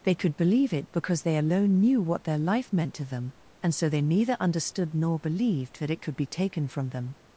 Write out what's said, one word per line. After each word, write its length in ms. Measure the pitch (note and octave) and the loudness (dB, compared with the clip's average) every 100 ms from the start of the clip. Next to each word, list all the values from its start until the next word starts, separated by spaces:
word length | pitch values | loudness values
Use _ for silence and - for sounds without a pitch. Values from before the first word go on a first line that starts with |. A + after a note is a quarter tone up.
They 120 | - | 0
could 200 | F3 F3 | 2 0
believe 380 | D3 F3 A#3 C#4 | 2 2 4 2
it 180 | D#3 - | -2 -4
because 300 | F3 - E3+ | -6 -2 -2
they 140 | E3+ D#3 | 0 2
alone 420 | D3+ F3+ G3+ F#3+ | 2 2 4 4
knew 220 | A3+ C4 | 4 4
what 240 | E3 E3+ | 2 -2
their 120 | - D3+ | -2 0
life 360 | D#3+ A3+ B3+ | 0 -2 0
meant 220 | F3+ C#3 | -2 -2
to 100 | - | -6
them, 300 | C3+ B2+ B2 - - - | -8 -6 -6 -10 -20 -4
and 140 | E3+ | -2
so 140 | D#3 D#3+ | 0 0
they 140 | D3+ | 2
neither 360 | D3 F3+ A#3 B3 | 2 2 2 0
understood 540 | F#3 E3 - - E3 | 0 0 -4 -4 -2
nor 260 | D#3+ E3 D#3+ | 0 0 0
believed 600 | D#3 F3 A#3+ D3+ B2+ - | -2 0 0 0 -4 -6
that 100 | D3 | -6
it 120 | D#3+ | -4
could 140 | - C3+ | -6 -4
be 100 | C#3+ | -6
taken 420 | - F#3+ - C#3 | -2 -2 -2 -4
from 220 | - C3 | -4 -4
them. 280 | B2+ B2 C#3 - | -4 -8 -12 -20